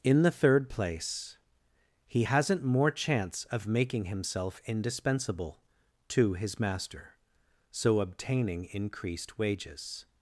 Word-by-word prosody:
In 140 +5 +7
the 175 - +7
third 140 -4 +5
place 85 -3 -4 0.7
he 120 - +2
hasn't 140 - +3
more 130 +4 +5
chance 145 - -1
of 115 -3 -4
making 120 0 +1
himself 95 -1 -4
indispensable 120 0 -2 0.5
to 110 -7 +4
his 105 +2 -5
master, 95 -4 -4 0.6
so 110 -3 +3
obtaining 95 -2 -2
increased 100 -4 -6
wages. 105 -3 -4
110 Hz, 110 wpm, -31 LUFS, 95-130 Hz, 0.7 s, In